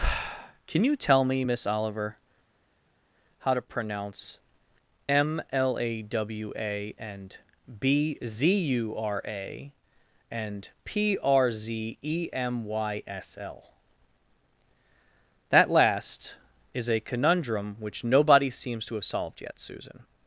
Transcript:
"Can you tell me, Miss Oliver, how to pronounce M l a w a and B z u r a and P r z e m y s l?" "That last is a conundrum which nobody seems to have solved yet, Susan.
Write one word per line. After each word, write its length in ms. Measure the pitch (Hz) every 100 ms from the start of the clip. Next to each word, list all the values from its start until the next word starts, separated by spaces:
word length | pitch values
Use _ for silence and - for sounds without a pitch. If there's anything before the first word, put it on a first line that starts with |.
| - - - - - _ -
"Can 160 | 156
you 120 | 247
tell 300 | 294 - 135
me, 180 | 131 135
Miss 240 | 123 120
Oliver, 520 | 101 107 110 107 107 - _ _ _ _ _ _ _ _ _ _ _ _
how 140 | 135
to 80 | 127
pronounce 760 | - - 110 104 101 - - - _ _ _ _ _ _ -
M 320 | 143 151 160 -
l 280 | 135 131 113
a 240 | 120 113
w 500 | 107 113 107 107 107
a 380 | - 107 104 104 -
and 380 | 110 98 95 - _ _ - 110
B 400 | 135 143 156 - 120
z 260 | 107 151
u 440 | 202 156 123 110 107
r 260 | 107 101 -
a 460 | 104 98 110 143 _ _ _ _ _ _
and 400 | 117 107 101 - _
P 340 | - 208 208 202
r 260 | 139 135 127
z 480 | 110 110 113 110 -
e 260 | 147 165 170
m 320 | 131 127 123
y 380 | 107 110 107 104 -
s 300 | 98 - -
l?" 340 | 98 76 - _ _ _ _ _ _ _ _ _ _ _ _ _ _ _ _ _ _
"That 200 | 151 175
last 680 | 165 117 101 - - - - _ _ _
is 160 | 131 117
a 100 | 110
conundrum 760 | - 120 147 180 127 107 104 107
which 240 | 107 -
nobody 460 | 117 131 151 139 135
seems 360 | - 127 117 -
to 80 | 110
have 100 |
solved 360 | - 107 85 -
yet, 200 | - -
Susan. 480 | - - - - - _